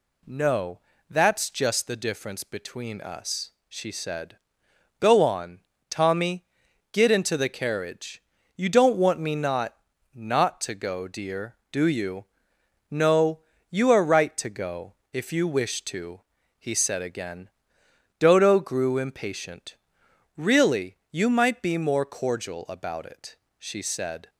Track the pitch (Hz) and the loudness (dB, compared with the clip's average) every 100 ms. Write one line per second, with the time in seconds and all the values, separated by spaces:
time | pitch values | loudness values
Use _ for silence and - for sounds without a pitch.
0 | _ _ - 131 147 117 90 90 _ _ | _ _ -14 -2 0 0 -4 -12 _ _
1 | _ 143 190 214 - - 127 - - 113 | _ 2 4 2 -6 -2 0 0 -6 -6
2 | 113 101 107 98 - 104 - 123 117 107 | -6 -6 -10 -12 -12 -12 -12 -12 -10 -10
3 | 92 85 - - - _ _ - 113 - | -12 -12 -8 -8 -10 _ _ -12 -10 -10
4 | - 85 82 - _ _ _ _ _ _ | -8 -8 -10 -18 _ _ _ _ _ _
5 | 196 226 143 95 87 90 _ _ _ - | 6 6 6 0 -8 -16 _ _ _ 2
6 | 160 165 175 180 _ _ _ _ _ 202 | 2 2 -2 -6 _ _ _ _ _ 2
7 | 226 208 - 156 135 - 123 107 87 - | 4 4 0 -2 -2 -2 -4 -4 -6 -12
8 | - - _ _ _ - 185 233 254 208 | -16 -18 _ _ _ -6 2 6 6 4
9 | 185 160 156 151 147 131 113 _ _ _ | 2 2 -2 -2 -2 -2 -4 _ _ _
10 | _ 123 110 127 175 - - 101 101 92 | _ -14 -2 0 0 -2 -10 -6 -6 -6
11 | 92 107 98 95 110 _ _ 139 160 127 | -8 -10 -8 -8 -10 _ _ 0 0 0
12 | 95 95 - _ _ _ _ _ _ 147 | -4 -6 -16 _ _ _ _ _ _ 0
13 | 156 160 160 156 _ _ _ 175 254 226 | 4 4 2 -2 _ _ _ 0 4 4
14 | 156 160 156 - - 101 92 87 92 _ | 6 4 4 -4 -10 -8 -8 -8 -12 _
15 | _ 131 - 165 175 139 117 - - 95 | _ -10 -6 -4 0 0 -2 -6 -8 -10
16 | 85 90 _ _ _ _ - - - 95 | -10 -14 _ _ _ _ -6 -2 -2 -2
17 | 90 92 90 87 95 _ _ _ _ _ | -6 -8 -10 -10 -16 _ _ _ _ _
18 | _ _ 160 185 196 196 156 131 131 127 | _ _ 6 8 8 6 2 -2 0 0
19 | 131 - 104 95 - 87 - _ _ _ | -4 -8 -8 -8 -12 -14 -18 _ _ _
20 | _ _ _ - 165 277 233 113 92 _ | _ _ _ -4 2 4 4 2 -4 _
21 | _ 156 226 240 247 240 180 165 156 139 | _ -2 0 2 0 0 -4 -2 0 0
22 | 139 - 131 117 104 85 85 90 90 80 | -2 -4 -4 -4 -6 -10 -12 -10 -8 -8
23 | - - - - _ _ - 110 - - | -12 -18 -20 -20 _ _ -12 -8 -8 -6
24 | 87 82 - | -6 -8 -14